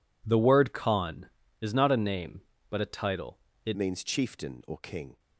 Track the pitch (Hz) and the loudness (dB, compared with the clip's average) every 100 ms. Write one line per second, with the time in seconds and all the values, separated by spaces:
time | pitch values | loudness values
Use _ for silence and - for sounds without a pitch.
0 | _ _ 107 113 120 139 123 - - 104 | _ _ 2 4 6 6 4 0 0 2
1 | 87 90 - _ _ _ 110 120 139 127 | 0 -8 -16 _ _ _ -2 2 4 4
2 | 104 95 82 80 _ _ _ 104 104 - | 2 -2 -6 -14 _ _ _ -4 -4 -4
3 | 101 92 64 - _ _ - 101 95 92 | -4 -4 -8 -14 _ _ -6 -2 -2 -4
4 | - - 127 - 71 62 - 78 - 87 | -4 -2 -2 -4 -10 -10 -12 -12 -10 -10
5 | 69 65 _ | -10 -16 _